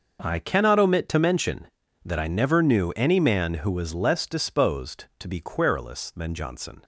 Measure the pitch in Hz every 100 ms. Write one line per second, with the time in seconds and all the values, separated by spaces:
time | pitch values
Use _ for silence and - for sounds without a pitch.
0 | _ - 85 85 - 190 214 208 196 180
1 | - 156 165 180 - 69 - _ _ _
2 | - 82 80 92 135 165 160 110 85 -
3 | 135 185 147 101 85 82 101 87 85 85
4 | 113 143 - 160 - - 117 69 64 -
5 | - _ 92 87 - - 160 73 60 64
6 | - - 82 80 69 62 - -